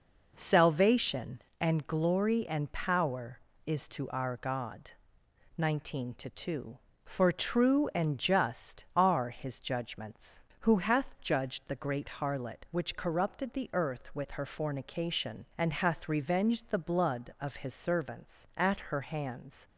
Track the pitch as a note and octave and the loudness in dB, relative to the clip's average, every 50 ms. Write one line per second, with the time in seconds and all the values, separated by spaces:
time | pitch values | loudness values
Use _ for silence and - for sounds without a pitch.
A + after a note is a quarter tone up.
0 | _ _ _ _ _ _ _ - - - - F3 E3 E3+ D#3 D3+ G3 G#3+ B3 A#3+ | _ _ _ _ _ _ _ -6 0 6 8 8 8 8 6 6 6 6 6 4
1 | - - - C3 A2+ - C3 A#2+ - _ _ _ E3+ E3 D#3+ D#3+ C#3 - D#3+ D#3 | 2 0 -2 -4 -6 -8 -10 -12 -14 _ _ _ 0 2 2 0 0 -2 -2 2
2 | D#3+ E3+ F3+ F#3+ G3+ A3 A3+ A#3 G#3+ - D#3+ D3 D3 - - - - - F3+ F3+ | 2 2 2 2 2 2 2 0 0 -2 -2 -2 -2 -2 -4 -6 0 2 2 2
3 | E3+ C#3 B2 B2+ A#2+ A#2 B2 - _ _ _ _ - D#3 D#3 C#3+ - - - - | 2 2 0 -4 -8 -10 -12 -16 _ _ _ _ -4 -2 -2 -2 -2 -6 -6 -6
4 | C3+ - - C3 B2+ B2+ B2 A#2 - C3+ C3 C3+ B2 A2 F#2 - - - - _ | -6 -4 -2 -2 -2 -2 -4 -4 -4 -4 -2 -2 -4 -6 -8 -12 -16 -18 -18 _
5 | _ _ _ _ _ _ _ _ _ - - - D#3+ D#3 D3+ D3 - - - C#3 | _ _ _ _ _ _ _ _ _ -12 -4 0 0 2 0 0 -4 -4 -6 -4
6 | B2 B2 A#2 - - C3+ _ - - F#3 E3 C3+ - A2 A#2+ - _ _ _ _ | -4 -6 -8 -8 -12 -10 _ -6 -4 -4 -4 -4 -4 -8 -14 -16 _ _ _ _
7 | _ - - - F#3 F3+ E3+ - - - - A#3+ A#3+ B3+ C4+ C#4+ D4 - - F3 | _ -12 2 4 4 4 4 2 -2 2 4 6 6 6 6 4 4 2 2 0
8 | E3 D#3 C#3+ B2 - - F#3 F#3+ C#3 A#2 A#2+ - - - - - - - - F3 | 0 0 0 0 2 4 4 4 4 2 -2 -6 -10 -10 -10 -12 -18 -2 2 4
9 | F#3 F#3+ F3+ C#3 A#2+ A#2+ A2 - - C3 - - - - C3 B2 A#2 - - - | 6 6 4 2 0 -2 -6 -8 -8 -8 -8 -6 -4 -2 -2 -2 -2 -6 -10 -10
10 | A2+ G#2+ - - - - - - - _ - _ - A3+ A3+ F#3+ F3 G3+ A#3 C4+ | -12 -12 -12 -12 -10 -10 -10 -12 -14 _ -20 _ 4 4 4 6 4 2 2 2
11 | C4+ - - - - - D#3+ C3+ C3+ C3 - - _ - C#3 - - C#3+ C#3 C#3+ | 2 -2 -12 -12 -2 0 0 0 0 -2 -6 -8 _ -6 -8 -4 -2 -2 -2 -2
12 | D3 - - - D3 C#3 C#3+ C3 A#2+ A2+ - - - - - F3 E3 - - - | -4 -6 -6 -4 -2 -2 -2 -2 -4 -8 -10 -12 -14 -4 -2 -2 -2 -2 -6 -2
13 | - F3+ D#3 E3+ F#3+ G#3 - - C#4 A#3 - C4+ - - - F3+ E3 C#3 B2+ B2 | -2 0 2 2 0 0 -2 -6 -8 -4 -4 -6 -6 -2 0 0 0 0 -2 -6
14 | - - - C#3+ C#3 - - - C#3 - - - D#3 D3+ C#3+ C#3 B2+ - - F3 | -12 -8 -6 -6 -6 -6 -6 -6 -6 -6 -4 -4 -2 -2 -2 -4 -6 -6 -4 -4
15 | E3+ E3+ E3 - - A#2+ A2 - - _ _ - E3+ E3 D3 - G3 F3 D#3+ - | -2 -2 -2 -2 -4 -4 -8 -10 -14 _ _ 0 0 0 0 2 0 0 0 0
16 | - - D#3 D3+ C3+ D3 F3 F#3 G3+ A3+ A#3+ A3 - - - G3 D3+ - E3+ F3+ | -2 -2 -2 -2 0 0 0 2 4 2 2 0 -2 -2 -2 -2 0 0 2 2
17 | F3+ D#3 B2+ A#2+ A#2+ - - _ D3 C#3+ - - - C3 - - - - F3 E3+ | 2 2 0 -2 -6 -12 -10 _ -8 -8 -6 -6 -8 -8 -8 -4 -2 0 0 0
18 | C#3+ B2+ A#2 A#2+ - - - - - - - - F3 F#3+ G3 - - - D#3 C#3 | 0 -2 -8 -12 -14 -16 -16 -16 -16 -12 -4 0 0 0 0 -2 -4 -4 -4 -4
19 | C3 - D#3+ D3+ C#3+ C3 A#2 C3 C#3 C#3 - - - _ _ | -4 -4 -6 -4 -4 -4 -6 -8 -12 -14 -14 -14 -14 _ _